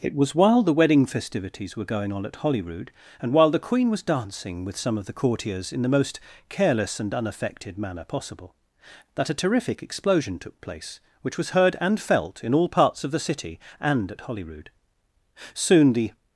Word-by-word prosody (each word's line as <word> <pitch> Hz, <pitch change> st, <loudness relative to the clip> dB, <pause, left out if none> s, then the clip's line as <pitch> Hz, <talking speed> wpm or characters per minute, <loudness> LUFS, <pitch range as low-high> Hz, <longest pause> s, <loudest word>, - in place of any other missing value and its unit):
It -, -, -4 dB
was 140 Hz, 0 st, +2 dB
while 215 Hz, +9 st, +6 dB
the 165 Hz, -, +3 dB
wedding 155 Hz, -4 st, +6 dB
festivities 100 Hz, -4 st, -7 dB
were 110 Hz, -, -6 dB
going 100 Hz, -3 st, -4 dB
on 100 Hz, 0 st, -6 dB
at -, -, -11 dB
Holyrood 100 Hz, -, -4 dB, 0.3 s
and 120 Hz, -, -3 dB
while 160 Hz, 0 st, +8 dB
the 165 Hz, -, +1 dB
Queen 245 Hz, +3 st, +1 dB
was 210 Hz, -3 st, -2 dB
dancing 100 Hz, -, -5 dB
with 100 Hz, -, -8 dB
some 115 Hz, -4 st, -2 dB
of 100 Hz, -, -8 dB
the -, -, -11 dB
courtiers 110 Hz, -7 st, -3 dB
in 125 Hz, -, -3 dB
the 125 Hz, -, 0 dB
most 140 Hz, 0 st, +1 dB, 0.3 s
careless 120 Hz, -, 0 dB
and 105 Hz, -3 st, -5 dB
unaffected 105 Hz, -3 st, -6 dB
manner 95 Hz, -5 st, -8 dB
possible, -, -, -10 dB, 0.6 s
that -, -, -2 dB
a 160 Hz, -, -2 dB
terrific 225 Hz, +7 st, -1 dB
explosion 155 Hz, -, -1 dB
took -, -, -16 dB
place -, -, -12 dB, 0.2 s
which -, -, -6 dB
was 170 Hz, -3 st, -4 dB
heard 185 Hz, 0 st, +5 dB
and 200 Hz, +4 st, +1 dB
felt -, -, -1 dB
in 120 Hz, +5 st, +1 dB
all 170 Hz, +3 st, +4 dB
parts -, -, +3 dB
of 150 Hz, -, -4 dB
the 160 Hz, -, -1 dB
city 110 Hz, -, -6 dB, 0.2 s
and 130 Hz, -10 st, 0 dB
at -, -, -14 dB
Holyrood. 80 Hz, -10 st, -11 dB, 0.8 s
Soon 150 Hz, -9 st, +6 dB
the 115 Hz, -2 st, -2 dB
130 Hz, 190 wpm, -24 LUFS, 100-165 Hz, 0.8 s, while